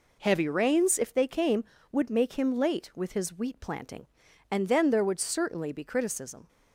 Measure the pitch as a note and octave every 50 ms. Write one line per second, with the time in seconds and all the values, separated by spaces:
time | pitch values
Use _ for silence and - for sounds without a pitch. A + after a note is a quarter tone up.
0 | _ _ _ _ - G#3 G3 E3 D#3+ D3 C#3+ F3+ A3 C4 D4 E4 F4+ F#4+ - -
1 | - - _ C4 C4 C4+ - - E4+ D#4 A3 A3 A#3 - - _ - _ - C#4
2 | C4+ A#3+ G#3+ A3+ B3+ B3+ - - C4+ C4 B3+ A#3+ C4+ E4 D#4 - - - _ E3+
3 | F#3 F3+ - G#3 F#3 F3 F3 F3 A3+ C4 - _ - - D#3+ C3+ - - - -
4 | - _ _ _ _ - _ _ _ _ G3 G3 G3 F#3 A#3+ D#4 E4 D4 A#3 A3
5 | G3+ G3 F#3+ - - - - D#4+ F4 - - E3 D#3+ D3 C#3+ D3+ D3+ - - B3+
6 | B3 G#3 - - C3+ B2+ - - - _ _ _ _ _